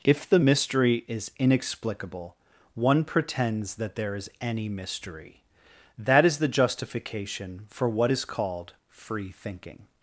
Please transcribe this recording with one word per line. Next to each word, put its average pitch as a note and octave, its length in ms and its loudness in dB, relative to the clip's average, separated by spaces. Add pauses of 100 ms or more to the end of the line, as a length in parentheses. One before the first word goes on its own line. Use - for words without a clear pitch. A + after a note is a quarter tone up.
If - 240 2
the F#3 120 6
mystery C3 720 4
is A2+ 300 -8
inexplicable, G2+ 960 -2 (380)
one C3+ 280 4
pretends A#2 720 -2
that A2 220 -6
there G#2 180 -4
is G2+ 160 -10 (100)
any A2+ 280 -4
mystery. F2+ 720 -10 (580)
That C3 260 6
is D3 140 4
the D3+ 80 2
justification G#2 1200 -4
for B2 200 -2
what A#2 240 2
is C3 160 0
called F2+ 480 -6 (200)
free G2+ 380 -8
thinking. F2+ 540 -14 (180)